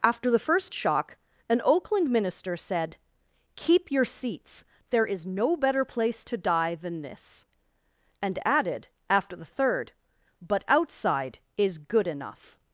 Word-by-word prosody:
After 235 +2 +3
the 230 - +6
first 330 - +1
shock, - - 0 0.3
an 235 +1 +3
Oakland 360 0 +3
minister 190 -6 0
said: 165 -2 -2 0.6
"Keep 350 -1 +3
your 265 -2 +4
seats! 245 0 -5 0.3
There 230 -2 +4
is 195 -5 -5
no 210 - 0
better 270 -2 +3
place 230 -3 -1
to 235 - -4
die 170 -3 +1
than 170 -1 -8
this", 140 -3 -7 0.8
And - - -2
added, - - +1 0.2
after 195 -2 +2
the 165 - -16
third: 270 -1 0 0.5
"But 195 +3 -1
outside 135 - +2 0.2
is 195 -5 +1
good 200 +7 +1
enough!" 145 -5 -9
220 Hz, 140 wpm, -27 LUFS, 175-265 Hz, 0.8 s, the